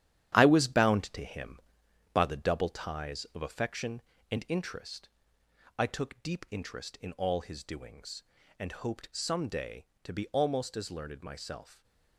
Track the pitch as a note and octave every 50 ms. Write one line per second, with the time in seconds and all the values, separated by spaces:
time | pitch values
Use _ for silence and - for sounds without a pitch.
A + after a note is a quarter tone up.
0 | _ _ _ _ _ _ - A2 B2+ D3 D3+ D#3+ C3+ B2+ - A#2+ A2+ A2 G#2+ G#2
1 | - - - - C#2+ - - - C2 A1 A#1 - _ _ _ _ _ _ _ _
2 | _ _ _ - F2 D2+ D#2 C#2+ - F2+ E2+ D#2+ F#2 E2+ _ - - - D#2 D2+
3 | D2+ D2 D2 - - - _ E2 D#2 D2 - - A#2 - - - - A#2 A#2 A#2+
4 | _ _ _ _ _ _ A2+ A2+ - - D#3+ F3+ F3 - - - - - - -
5 | - _ _ _ _ _ _ _ _ _ _ _ _ - _ - A#2+ A#2 - -
6 | C#3 - - _ _ D3 F3 F3 - _ G#2+ G2+ - - - - - - - -
7 | - F#2 - - F#2+ F#2 F2+ F2 - - E2 D2 - - D#2 C#2+ B1+ A1+ A#1+ -
8 | - - - - _ _ _ _ _ _ _ _ G2+ F#2 - - - A#2 A2+ -
9 | - - - - - - E3 F3 D#3+ A2 - D2+ C2 A#1 A1+ - - _ _ _
10 | _ - F2+ G2+ G#2 - - C3+ D3 D3 C#3 C3 B2+ - - A2+ G2 - F2+ D#2+
11 | D2+ D2 D2 C2+ - C#2+ C#2 - - - D#2 A1+ - - - _ _ _ _ _
12 | _ _ _